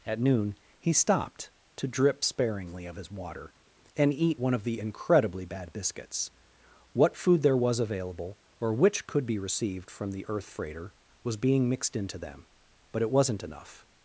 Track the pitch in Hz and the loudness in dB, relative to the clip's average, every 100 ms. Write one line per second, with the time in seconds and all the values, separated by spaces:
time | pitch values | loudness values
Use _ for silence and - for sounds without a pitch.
0 | - 110 131 123 104 104 _ _ 165 160 | -4 0 4 4 2 -6 _ _ 0 2
1 | - 180 - - - _ _ - 135 127 | 4 2 0 -10 -18 _ _ -8 -6 4
2 | 139 135 - - 120 101 90 90 87 85 | 2 4 -4 0 -2 -2 -6 -10 -10 -12
3 | 87 101 87 - - _ _ _ _ - | -10 -10 -8 -10 -14 _ _ _ _ 0
4 | 143 139 165 147 127 123 101 113 107 - | 2 4 0 2 0 0 -2 -4 -6 -8
5 | - 165 110 92 90 95 87 107 92 - | 4 4 4 -4 -8 -8 -8 -6 -6 -8
6 | - - - _ _ _ - - _ 117 | -10 -8 -8 _ _ _ -20 -20 _ 4
7 | 151 - 185 170 139 131 120 120 107 98 | 4 4 2 4 6 4 2 0 -2 -4
8 | 92 90 87 104 _ _ 113 113 190 - | -6 -8 -10 -12 _ _ -2 4 4 4
9 | - 147 117 107 95 - 107 92 87 - | -2 -2 0 -4 -2 -2 -2 -4 -10 -8
10 | 101 98 - 107 - - 80 82 90 _ | -6 -6 -6 -6 -6 -8 -8 -8 -12 _
11 | _ _ 123 107 127 135 123 127 - 113 | _ _ -6 0 2 4 2 0 -4 -4
12 | 98 87 80 71 - _ _ _ _ 113 | -6 -8 -12 -14 -20 _ _ _ _ -2
13 | 113 135 135 104 80 71 - - _ _ | 2 4 4 0 -6 -12 -18 -20 _ _